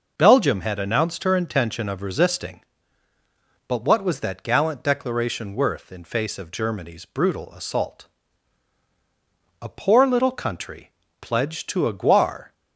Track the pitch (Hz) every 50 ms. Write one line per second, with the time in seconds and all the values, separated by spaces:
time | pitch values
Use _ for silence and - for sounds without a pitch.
0 | _ _ _ - 151 190 247 262 185 147 107 95 87 110 104 98 98 98 107 127
1 | 160 170 - - - 190 185 185 175 139 - 139 120 110 - - 107 101 98 90
2 | 98 98 92 127 170 175 - - 95 - - - _ _ _ _ _ _ _ _
3 | _ _ _ _ _ _ _ _ _ _ _ _ _ _ 123 113 101 139 - 170
4 | 190 190 147 - - 98 95 - _ 117 117 135 156 160 147 117 _ 147 139 143
5 | - 127 117 120 117 120 - - 113 101 98 113 139 113 82 76 - _ 95 90
6 | 85 - - 113 110 104 - - 92 82 - - 113 113 110 98 85 85 85 82
7 | - _ _ 135 160 190 151 90 78 - 85 90 - - - 123 95 - - -
8 | - _ _ _ _ _ _ _ _ _ _ _ _ _ _ _ _ _ _ _
9 | _ _ _ _ _ _ _ _ _ _ _ _ - 110 _ - - - 208 247
10 | 269 262 247 247 262 262 254 - - 113 90 - - - 80 - - _ _ _
11 | _ _ _ _ - - 120 117 135 156 160 - - - - 185 151 117 101 92
12 | 117 135 185 208 135 80 - - - - _ _ _ _ _